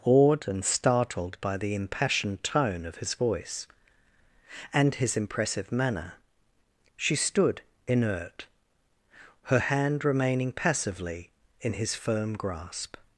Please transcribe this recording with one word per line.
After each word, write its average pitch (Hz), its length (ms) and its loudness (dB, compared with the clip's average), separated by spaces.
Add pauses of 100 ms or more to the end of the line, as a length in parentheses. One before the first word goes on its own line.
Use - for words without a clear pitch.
Awed 139 440 6
and 98 180 -4
startled 123 760 0
by 98 160 -2
the 104 180 -2
impassioned 101 680 -2
tone 98 420 0
of 82 100 -8
his - 180 -8
voice - 540 -4 (1040)
and 143 220 4
his 120 200 0
impressive 107 560 -2
manner, 117 420 -2 (840)
she - 200 -2
stood 139 460 2 (260)
inert, 107 580 0 (1000)
her 127 160 2
hand 143 480 0
remaining 131 460 0
passively 90 760 -4 (320)
in 113 120 -2
his 107 220 -4
firm 110 400 -2
grasp. 85 600 -8 (240)